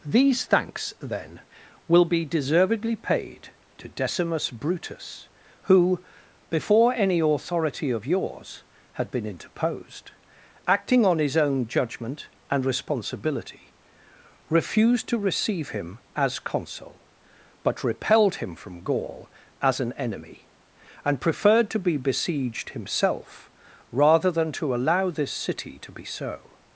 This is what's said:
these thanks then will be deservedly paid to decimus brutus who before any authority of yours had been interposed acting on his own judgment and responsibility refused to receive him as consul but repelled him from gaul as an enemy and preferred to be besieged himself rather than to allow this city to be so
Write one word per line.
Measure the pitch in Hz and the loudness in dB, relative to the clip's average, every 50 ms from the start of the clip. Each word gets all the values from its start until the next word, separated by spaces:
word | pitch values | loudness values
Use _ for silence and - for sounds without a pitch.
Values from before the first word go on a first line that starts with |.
| - | -4
these | 147 147 240 277 277 247 - - | 2 4 6 6 6 4 2 2
thanks | - - 147 90 - - - - - - _ | 2 2 2 2 -2 -8 -10 -10 -10 -10 _
then | - 123 110 98 78 78 85 90 - _ - - - - - _ _ | -8 -6 -6 -6 -8 -10 -16 -18 -20 _ -20 -20 -20 -20 -20 _ _
will | - 170 175 175 | 4 6 6 6
be | 151 175 170 165 | 4 2 -2 -2
deservedly | 143 - 156 135 131 151 170 185 185 226 208 208 226 233 | -2 -2 -2 0 2 4 2 4 2 0 -2 -2 -4 -4
paid | - - - 160 123 67 - - - - - _ _ _ _ _ | -4 0 0 0 0 0 -6 -14 -16 -18 -20 _ _ _ _ _
to | - - | -16 -16
decimus | - - - 135 120 - - 170 170 165 156 - - | -14 -4 -4 -4 -2 -2 -2 -2 -2 -2 -4 -4 -6
brutus | 131 110 135 156 185 160 - - - - - - - - - _ _ _ _ - - _ _ | -8 -4 -4 -2 -2 -4 -6 -12 -14 -14 -14 -16 -16 -18 -20 _ _ _ _ -20 -20 _ _
who | - 185 185 175 185 185 175 - - - - - _ _ _ _ _ | 6 6 6 6 4 0 -2 -4 -20 -20 -20 -20 _ _ _ _ _
before | 170 156 - - 208 220 233 240 254 | -4 -4 2 4 4 6 6 4 2
any | 254 202 190 180 170 | 2 0 2 2 2
authority | 160 151 151 139 - - 175 170 160 147 - - 160 135 | 2 2 2 0 -2 -4 -2 -2 -2 -2 -2 -2 -2 -2
of | 120 110 104 | -2 -2 0
yours | 127 175 190 156 87 65 - - - - - _ _ _ _ _ _ _ | -2 -2 0 -2 -4 -6 -10 -16 -16 -18 -20 _ _ _ _ _ _ _
had | - 127 - | -6 -6 -2
been | - 123 104 | -2 -4 -4
interposed | 107 98 85 - - _ - - 170 151 - - - - - _ - - _ _ _ - - - - _ - _ | -4 -8 -10 -14 -18 _ -4 -4 -4 -4 -6 -12 -16 -18 -20 _ -20 -20 _ _ _ -20 -20 -20 -20 _ -8 _
acting | - 190 202 - - 247 254 220 | 0 0 0 2 2 4 6 6
on | 190 170 160 | 4 4 4
his | 151 143 131 | 2 2 2
own | 160 151 143 139 135 120 | 2 2 2 2 0 -2
judgment | 113 - 156 127 113 - - 117 113 147 - - - _ _ _ _ | 0 0 0 0 0 -4 -8 -8 -8 -8 -10 -12 -20 _ _ _ _
and | 147 139 127 | -2 0 0
responsibility | 131 123 - - - 147 123 101 - - 101 113 156 147 113 - - - - - - _ _ _ _ _ _ - - - - - - _ _ _ _ | 0 -2 -2 -2 -4 -4 -4 -4 -6 -10 -4 -4 -4 -4 -4 -6 -8 -18 -20 -20 -20 _ _ _ _ _ _ -20 -20 -20 -20 -20 -20 _ _ _ _
refused | 156 165 147 - - 214 220 233 247 233 - | 0 2 2 2 2 4 4 6 4 2 0
to | - 240 220 | -2 -2 0
receive | 202 196 - - - - 202 175 139 - | 0 0 -2 0 -2 -2 -2 -2 -4 -4
him | - 104 85 85 98 - _ _ _ | -6 -6 -6 -6 -10 -14 _ _ _
as | 147 143 131 - - | 0 0 0 0 -4
consul | _ - - 127 87 - - - - - - _ _ _ _ _ _ _ _ _ _ _ _ _ _ | _ -4 -4 -4 -4 -4 -12 -14 -14 -16 -18 _ _ _ _ _ _ _ _ _ _ _ _ _ _
but | 131 120 - - | -2 -2 0 -2
repelled | 123 110 - - - 214 226 214 196 - | -2 -2 -2 2 2 4 6 6 4 2
him | - - 95 80 | -2 -8 -8 -8
from | - - 98 90 87 | -12 -12 -14 -14 -8
gaul | 92 143 135 113 82 67 - - - - _ - - _ _ _ | -4 -2 -2 -2 -2 -6 -10 -12 -16 -18 _ -20 -20 _ _ _
as | - 135 123 - | 0 0 2 0
an | 127 120 - | -4 -4 -4
enemy | - 135 117 98 80 80 82 - - _ _ _ _ _ _ _ _ - - - - - | -4 -4 -4 -6 -6 -10 -14 -18 -20 _ _ _ _ _ _ _ _ -20 -20 -20 -6 -4
and | 147 147 135 | -2 -2 0
preferred | - 170 151 - - 202 220 226 226 - | 0 -2 -2 4 4 4 6 6 2 2
to | - 214 | -2 -2
be | 175 185 160 | 0 0 -2
besieged | 139 127 139 127 - - - 165 143 131 123 113 - - - | 0 -2 -2 -2 -2 -2 -2 -2 -2 -2 -2 -4 -6 -10 -8
himself | - 120 101 - - - - 190 - - - - - - - - _ _ - - - - _ _ | -8 -8 -6 -4 -2 0 2 0 0 -2 -8 -14 -20 -20 -20 -20 _ _ -20 -20 -20 -20 _ _
rather | - 123 147 151 160 165 165 185 | 2 4 6 6 6 6 4 2
than | 160 165 160 160 143 | 2 2 -2 -2 -2
to | - 165 143 123 | -4 -2 0 0
allow | 123 127 151 170 185 190 185 | 0 2 2 2 2 0 -2
this | 156 - 147 123 | -2 -2 -4 -4
city | - - - - - - - - 67 | -4 -6 -4 -4 -4 -6 -8 -12 -14
to | - - - | -14 -16 -16
be | 92 - 98 | -14 -14 -12
so | - - - 143 123 80 - - - - _ _ _ _ | -12 -10 -8 -6 -6 -8 -8 -12 -20 -20 _ _ _ _